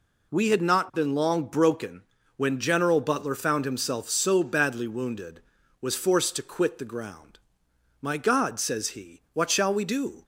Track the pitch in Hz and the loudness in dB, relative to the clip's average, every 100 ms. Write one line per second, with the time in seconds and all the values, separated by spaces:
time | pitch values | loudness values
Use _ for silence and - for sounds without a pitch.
0 | _ _ _ 160 220 208 170 185 - 165 | _ _ _ 0 4 4 4 2 2 0
1 | 147 143 156 170 135 156 160 160 101 87 | 0 2 2 2 0 4 4 4 -8 -12
2 | _ _ _ - 135 131 135 170 175 160 | _ _ _ -2 -2 0 0 2 4 4
3 | 135 143 143 131 160 147 135 127 - 120 | 2 -2 -2 -2 0 0 -2 -4 -4 -4
4 | - - 185 190 147 151 143 120 120 113 | -4 -2 2 2 2 0 0 0 -6 -4
5 | 127 107 85 80 _ _ _ _ 127 - | -6 -6 -12 -16 _ _ _ _ -6 -2
6 | 185 180 - - - - 175 - 120 117 | 2 2 2 -6 -10 -2 -2 -2 -10 -8
7 | 110 82 76 - _ _ _ _ _ _ | -10 -14 -20 -20 _ _ _ _ _ _
8 | 139 147 208 262 180 113 - 117 107 110 | -8 -2 2 2 0 -4 -4 -4 -6 -10
9 | 87 85 _ 156 165 - 196 202 185 262 | -16 -20 _ -4 0 2 2 2 0 -2
10 | 269 - | -4 -8